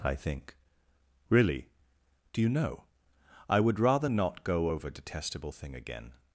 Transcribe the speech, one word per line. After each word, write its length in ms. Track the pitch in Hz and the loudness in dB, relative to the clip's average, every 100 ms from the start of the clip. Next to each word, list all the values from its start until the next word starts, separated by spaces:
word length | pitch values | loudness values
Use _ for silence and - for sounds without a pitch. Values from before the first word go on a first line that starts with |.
'I 120 | 69 | 0
think 400 | 67 80 67 - - _ _ _ _ _ _ _ | -2 -4 -4 -8 -20 _ _ _ _ _ _ _
really, 400 | 117 101 67 - _ _ _ _ _ _ | 4 4 0 -8 _ _ _ _ _ _
do 80 | - | 0
you 80 | 113 | 0
know, 360 | 139 107 - _ _ _ _ _ - - | 2 -2 -6 _ _ _ _ _ -20 2
I 120 | 104 | 4
would 200 | 113 104 | 4 4
rather 300 | 120 139 147 | 2 2 2
not 360 | 107 90 - | 2 0 -2
go 260 | - 87 82 | -2 0 2
over 220 | 80 73 | -2 -6
detestable 640 | 73 - 78 - 73 73 | -12 -10 -8 -8 -8 -10
thing 260 | - 73 64 | -10 -12 -12
again. 380 | 64 58 57 - _ | -10 -12 -14 -20 _